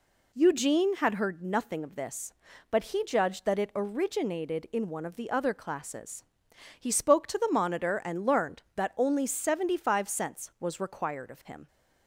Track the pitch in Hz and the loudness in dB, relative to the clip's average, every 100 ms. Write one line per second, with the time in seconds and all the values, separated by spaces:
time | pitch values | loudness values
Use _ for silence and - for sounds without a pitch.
0 | _ _ _ 240 339 277 269 311 392 381 | _ _ _ 6 6 6 2 4 2 2
1 | 262 208 202 170 180 208 - 165 151 147 | 0 2 -2 -2 -2 -2 -2 -8 -6 -8
2 | 127 - - _ - - _ 220 - 392 | -8 -8 -12 _ -20 -20 _ 0 0 -4
3 | 440 233 185 190 - 196 202 208 202 220 | 2 2 2 2 0 0 0 -2 -4 -2
4 | 392 427 247 170 151 160 165 233 202 156 | -2 0 -2 -2 -2 -4 -2 -4 -4 -4
5 | 165 175 233 262 269 202 - 147 - 113 | -6 -8 -2 0 0 -4 -6 -6 -8 -12
6 | 110 - _ _ _ - - - 247 - | -12 -16 _ _ _ -20 -20 -10 -2 0
7 | - 302 - 415 440 262 175 170 175 202 | 6 6 6 -2 2 4 2 0 0 -2
8 | 180 170 214 269 156 - _ - 196 - | -2 -2 2 2 2 -6 _ -6 -4 0
9 | 269 285 262 - - 320 359 349 - 202 | 2 2 0 -2 -2 0 0 0 2 0
10 | 202 - 165 - - _ 175 - 190 - | 0 -4 -6 -8 -16 _ -6 -4 -8 -4
11 | 160 143 123 135 - - 151 _ _ _ | -4 -4 -10 -16 -16 -16 -18 _ _ _